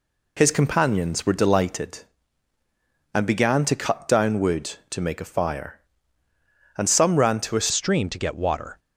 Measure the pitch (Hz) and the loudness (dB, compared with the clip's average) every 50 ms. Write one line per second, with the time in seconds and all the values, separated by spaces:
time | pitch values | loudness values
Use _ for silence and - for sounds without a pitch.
0 | _ _ _ _ _ _ _ - 151 147 - - 147 135 - 170 160 135 107 92 | _ _ _ _ _ _ _ 2 2 4 4 2 0 2 2 0 0 2 0 0
1 | 85 82 82 - - 101 95 - 107 98 98 95 92 90 - - 82 - - - | -2 -2 -4 -2 -2 -2 0 2 2 4 4 4 2 0 -4 -8 -10 -10 -12 -20
2 | - _ _ _ _ _ _ _ _ _ _ _ _ _ _ _ _ _ _ _ | -20 _ _ _ _ _ _ _ _ _ _ _ _ _ _ _ _ _ _ _
3 | _ _ - 107 104 101 110 98 117 117 127 143 147 - 135 - - - 113 - | _ _ -2 -2 0 0 0 2 2 2 2 0 0 0 -2 -2 -2 -4 -4 -4
4 | - - 123 110 107 110 107 101 95 92 85 80 76 - - - _ _ - - | 0 2 2 4 4 2 0 0 0 0 0 -2 -4 -10 -14 -16 _ _ -8 -4
5 | 90 85 80 - 92 - - 85 87 82 73 69 - - - _ _ _ _ _ | -4 -4 -4 -6 -10 -6 -4 -2 -2 -2 -4 -6 -10 -14 -18 _ _ _ _ _
6 | _ _ _ _ _ _ _ _ _ _ _ _ _ _ _ - 104 104 - - | _ _ _ _ _ _ _ _ _ _ _ _ _ _ _ -4 -2 0 2 2
7 | 160 180 180 147 123 113 110 110 - - 113 110 - - - - - - 196 160 | 4 4 4 4 4 2 2 -2 -4 -2 -2 -2 -2 -2 -4 -2 -2 0 0 0
8 | 101 87 - 92 98 82 - 82 90 87 78 - - - - _ _ _ _ | -2 -4 -4 -6 -6 -6 -4 -2 -2 -2 -2 -4 -6 -16 -18 _ _ _ _